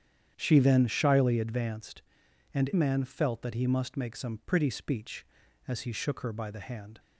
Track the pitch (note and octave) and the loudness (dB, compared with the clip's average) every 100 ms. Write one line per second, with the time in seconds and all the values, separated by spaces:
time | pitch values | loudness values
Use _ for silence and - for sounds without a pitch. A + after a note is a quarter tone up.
0 | _ _ _ _ - D3+ C3 C3 B2 - | _ _ _ _ 4 6 8 6 4 2
1 | D3 C#3 B2+ A#2+ A2 A#2 A#2 A2 - - | 4 4 4 0 -2 -4 -4 -6 -12 -20
2 | _ _ _ _ _ C#3 C3 F#3+ C#3+ C3+ | _ _ _ _ _ -2 0 2 2 0
3 | C3 - C#3 A#2 B2 A2+ B2 C3 B2+ C#3 | -4 -2 -2 -2 -6 -2 0 0 -2 -6
4 | A#2+ - B2 A2+ - F3+ C#3+ - - A#2+ | -6 -6 -8 -8 -2 0 0 -4 -6 -6
5 | G#2+ - - _ _ _ - B2 B2 A2 | -6 -16 -16 _ _ _ -8 -6 -6 -4
6 | - C#3 A#2+ A2 G#2+ G#2 - A#2 G2+ A2 | -4 -4 -6 -6 -8 -8 -10 -10 -12 -18
7 | _ | _